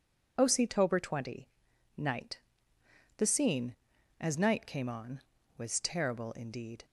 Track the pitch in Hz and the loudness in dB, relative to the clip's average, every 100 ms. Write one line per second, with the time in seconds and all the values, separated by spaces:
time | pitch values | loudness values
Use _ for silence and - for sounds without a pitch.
0 | _ _ _ - 262 - 233 - 185 185 | _ _ _ 4 6 6 2 4 4 4
1 | - 151 127 - - _ _ _ _ - | 0 -4 -4 -10 -14 _ _ _ _ -4
2 | 147 120 - - _ _ _ _ _ - | -2 -2 -6 -18 _ _ _ _ _ -20
3 | _ - 214 - 269 131 120 - _ _ | _ -2 0 2 2 2 -4 -8 _ _
4 | _ _ 160 147 202 214 - 147 123 117 | _ _ -4 2 2 2 -2 -6 -4 -6
5 | 113 135 _ _ _ - 117 - - 170 | -8 -12 _ _ _ -12 -6 -4 -2 -2
6 | 139 117 113 - 117 120 113 117 - | -2 -2 -8 -8 -10 -10 -10 -14 -16